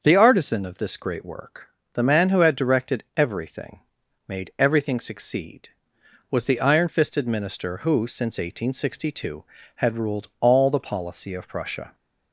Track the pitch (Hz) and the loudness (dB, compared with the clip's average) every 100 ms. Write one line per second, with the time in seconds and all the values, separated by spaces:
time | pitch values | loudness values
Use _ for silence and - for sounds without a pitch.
0 | 147 185 233 226 - 107 92 92 104 - | 4 6 6 6 0 -2 -4 -6 -6 -4
1 | 98 85 87 92 - - - _ _ - | -6 -6 -10 -14 -16 -20 -20 _ _ -2
2 | 123 151 185 190 165 139 127 131 - 131 | 2 4 4 4 2 2 0 0 0 -6
3 | _ - 143 98 80 - - 87 _ _ | _ -2 0 -2 -8 -12 -14 -18 _ _
4 | _ _ - 95 95 - 139 151 143 123 | _ _ -10 -10 -10 0 4 4 0 -4
5 | - 110 - 104 82 - - _ _ _ | -4 -2 -2 -2 -6 -16 -20 _ _ _
6 | _ _ _ 127 - 123 135 156 175 - | _ _ _ -2 0 2 4 2 2 0
7 | 151 - 120 110 101 - 90 90 160 143 | 0 0 -2 -4 -4 -6 -8 -4 -2 0
8 | 117 - 117 - 87 - 120 131 139 - | 0 -2 -2 -4 -6 -4 -4 -2 -4 -4
9 | 156 - - - _ - - - 120 113 | -6 -6 -8 -10 _ -20 -20 -2 -2 0
10 | 110 104 - _ 123 127 135 135 - 98 | -4 -4 -8 _ 4 6 4 0 -4 -6
11 | 87 - 101 90 - 87 78 - - _ | -4 -4 -4 -6 -8 -8 -8 -10 -12 _
12 | _ _ _ | _ _ _